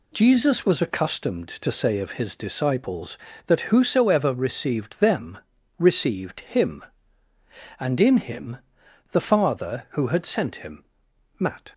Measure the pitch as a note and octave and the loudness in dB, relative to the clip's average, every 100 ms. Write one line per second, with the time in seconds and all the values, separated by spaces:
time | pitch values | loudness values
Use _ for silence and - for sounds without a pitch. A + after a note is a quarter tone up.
0 | _ - A#3 B3+ C#4+ C4+ - E3 E3 - | _ 2 4 6 4 2 0 0 0 0
1 | D3+ - C3 F2 F2 - - - B2 G2+ | -2 -2 -4 -6 -10 -6 -4 0 0 0
2 | G2 - G#2+ - G2+ - D3 C3 - F2 | -4 -6 -8 -6 -10 -2 -2 -2 -4 -8
3 | - - - - - E3+ - A#3 B3 C4 | -10 -16 -20 -20 0 0 4 2 4 2
4 | A3+ D#3 C#3 B2 C3 - C#3 A2+ G#2+ - | 4 2 2 0 -4 -2 -2 -2 -4 0
5 | G#3+ C#3+ - F#2+ _ _ _ _ E3+ - | 2 2 -6 -16 _ _ _ _ 2 4
6 | C#3 F#2+ F#2 - - B3 E3 D2 - _ | -4 -4 -8 -14 -4 -2 -2 -4 -20 _
7 | _ _ _ _ _ - - - C3 B2+ | _ _ _ _ _ -20 -20 -8 -4 2
8 | A#3 B3+ - D#2 F2+ B2 _ _ _ _ | 4 4 0 -12 -12 -14 _ _ _ _
9 | _ F3 - G#3 F3+ G#2+ F2+ B2+ - - | _ -4 2 2 2 -2 -6 -8 -8 -4
10 | B2+ E3+ - - C#3 - - D2+ _ _ | -2 -2 -4 -4 -4 -6 -16 -16 _ _
11 | _ _ _ _ E3+ - - | _ _ _ _ -4 -4 -20